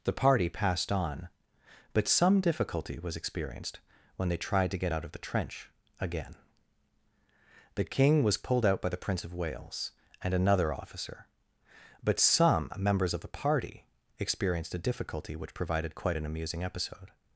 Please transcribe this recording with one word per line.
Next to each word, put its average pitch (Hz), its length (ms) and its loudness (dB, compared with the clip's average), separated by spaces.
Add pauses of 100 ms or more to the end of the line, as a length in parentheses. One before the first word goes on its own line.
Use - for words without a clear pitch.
The 95 100 0
party 123 360 4
passed 92 420 0
on, 85 380 -2 (640)
but 107 140 4
some 190 340 4
difficulty 156 560 -2
was 82 180 -6
experienced - 680 -6 (340)
when 92 140 0
they 87 80 2
tried 92 340 2
to 98 60 -2
get 87 160 0
out 78 120 -2
of 78 80 -10
the - 80 -14
trench - 520 -6 (280)
again. 82 360 -4 (1400)
The 101 80 0
King 143 400 4
was 107 140 4
pulled 127 280 0
out 98 160 4
by 92 80 -2
the 87 140 -6
Prince 92 220 -2
of 87 80 -10
Wales, 76 580 -6 (300)
and 92 120 0
another 90 400 4
officer, - 540 -12 (760)
but 107 160 2
some 113 580 4
members 95 360 2
of 85 80 -4
the - 60 -12
party - 580 -2 (340)
experienced 90 560 -2
a 87 100 -6
difficulty - 500 -4
which 80 180 -10
provided 80 420 -2
quite 87 220 0
an 78 100 -2
amusing 80 380 -4
episode. - 480 -8 (240)